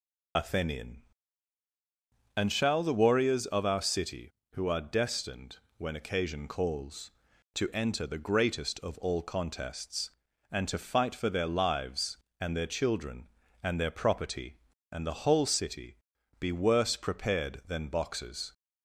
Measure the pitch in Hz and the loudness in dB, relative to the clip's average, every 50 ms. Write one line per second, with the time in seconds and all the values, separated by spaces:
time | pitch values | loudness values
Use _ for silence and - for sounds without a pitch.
0 | _ _ _ _ _ _ _ 82 - - - 95 87 80 71 62 58 60 60 64 | _ _ _ _ _ _ _ 0 2 2 0 2 2 0 -2 -4 -6 -10 -12 -14
1 | - _ _ _ _ _ _ _ _ _ _ _ _ _ _ _ _ _ _ _ | -18 _ _ _ _ _ _ _ _ _ _ _ _ _ _ _ _ _ _ _
2 | _ _ _ _ _ _ _ 104 104 101 - - 143 143 151 160 170 165 135 107 | _ _ _ _ _ _ _ 2 2 2 2 2 2 4 4 4 2 2 6 8
3 | 110 117 123 127 131 131 131 123 113 - - 101 98 101 98 98 - - - 98 | 8 8 8 6 4 4 2 2 0 0 0 2 2 4 2 2 2 0 0 0
4 | 85 - - 60 60 - _ _ _ _ - 95 92 90 85 82 76 73 - 110 | -2 -4 -6 -12 -14 -16 _ _ _ _ -6 -2 0 0 0 0 -2 0 0 0
5 | 120 120 - - - - 64 60 65 64 - - _ _ _ _ 82 80 78 76 | 2 2 -2 -6 -6 -8 -10 -12 -14 -18 -18 -20 _ _ _ _ -6 -4 -4 -6
6 | - - 101 95 92 82 78 73 73 67 - - 92 85 78 71 69 71 - - | -6 -2 0 0 0 0 -2 -8 -8 -8 -2 0 0 0 0 -4 -6 -10 -12 -14
7 | - - _ _ _ _ _ _ _ _ _ - 104 - - 107 113 113 101 - | -14 -16 _ _ _ _ _ _ _ _ _ -2 -2 -2 0 0 0 0 0 -2
8 | 82 69 78 78 76 - 101 110 120 117 - - 78 - - - - 90 80 - | -4 -4 -4 -6 -2 2 4 4 4 4 2 -2 -6 -6 -6 -6 -6 -8 -8 -2
9 | - 90 87 85 80 - - 95 87 80 - - 65 64 - - - - - - | 0 0 0 0 -2 -2 -2 -2 -2 -2 -4 -6 -8 -8 -6 -10 -12 -8 -6 -8
10 | - - _ _ _ _ _ _ _ _ - 98 95 - - 85 - - - 127 | -8 -8 _ _ _ _ _ _ _ _ -2 -2 0 0 -2 -4 -4 0 2 2
11 | 127 123 - - - 107 92 90 85 82 85 90 92 90 78 69 65 64 65 - | 2 2 -2 -2 -2 0 2 2 0 2 2 2 2 2 2 0 -4 -6 -4 -4
12 | - - - _ _ _ _ _ 90 85 85 82 82 82 - - 135 123 113 92 | -4 -4 -6 _ _ _ _ _ -4 -2 0 0 0 -2 0 0 2 2 2 0
13 | 80 67 60 60 58 - _ _ _ _ _ _ - 92 87 85 82 80 - - | -2 -8 -10 -12 -16 -18 _ _ _ _ _ _ -4 -2 0 2 0 0 -2 2
14 | - 113 95 - 80 - - 67 62 60 - _ _ _ _ _ _ _ - 85 | 2 2 2 2 -2 -6 -6 -8 -8 -10 -14 _ _ _ _ _ _ _ -8 -4
15 | 80 80 80 - - 147 151 156 143 - - - 98 - - - 60 60 - _ | -4 -4 -4 -2 2 4 4 4 4 2 0 -2 -2 -4 -6 -10 -12 -14 -18 _
16 | _ _ _ _ _ _ _ _ 90 90 87 85 95 110 117 120 113 - - - | _ _ _ _ _ _ _ _ -2 -2 0 2 4 6 6 6 4 2 -2 -2
17 | - - 90 - - 110 98 87 73 67 65 71 - - 87 80 78 73 80 82 | -2 -4 -4 -2 0 0 2 2 0 -4 -6 -10 -8 -6 -4 -4 -4 -2 -2 -2
18 | 78 - - - 65 60 - - - - - _ _ _ _ _ | -2 -2 -6 -10 -10 -10 -10 -10 -10 -10 -12 _ _ _ _ _